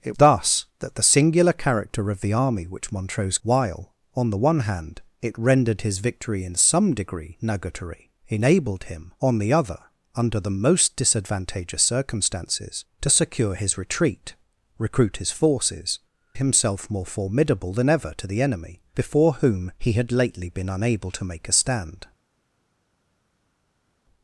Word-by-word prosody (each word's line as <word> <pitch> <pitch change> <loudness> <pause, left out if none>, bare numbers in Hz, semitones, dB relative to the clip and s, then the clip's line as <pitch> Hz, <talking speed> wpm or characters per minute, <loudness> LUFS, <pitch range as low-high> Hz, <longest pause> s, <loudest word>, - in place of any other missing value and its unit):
It - - -8
thus 145 -1 +6
that - - -10
the - - -5
singular 165 +4 +7
character 110 -6 -3
of 100 -2 -7
the 105 0 -2
army 115 -7 0
which 95 +1 -10
Montrose 95 -1 -3
while, 110 -5 -1 0.2
on 125 -3 -1
the 95 - -3
one 155 +4 +3
hand, 95 -8 -7 0.2
it 115 -2 -6
rendered 120 -4 +2
his 100 -4 -3
victory 110 -3 -5
in 90 -1 -11
some 170 - +5
degree 90 -5 -9
nugatory, 100 -6 -8 0.2
enabled 110 - +1
him, 80 +2 -15
on 130 -3 +2
the 105 +5 0
other, 165 +1 0 0.4
under 120 -2 -1
the 105 - -7
most 110 - +3
disadvantageous 95 - 0
circumstances, 120 -5 -1 0.2
to - - -2
secure 105 -4 +3
his 95 0 -1
retreat, 95 - -3 0.4
recruit 115 -1 0
his 95 -3 -2
forces, 150 -4 0 0.3
himself 125 -8 +1
more 95 -4 -6
formidable 100 - -2
than 125 +8 +1
ever 160 -3 +1
to - - -10
the 100 +6 -3
enemy, 90 -10 -4
before 150 +4 +2
whom 95 -10 -1
he 120 - -1
had 120 +2 -2
lately 120 -8 -1
been 95 +1 -7
unable 95 -1 -3
to 100 - -7
make 90 -3 -11
a - - -10
stand. 95 -9 +2
110 Hz, 150 wpm, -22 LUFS, 95-130 Hz, 0.4 s, singular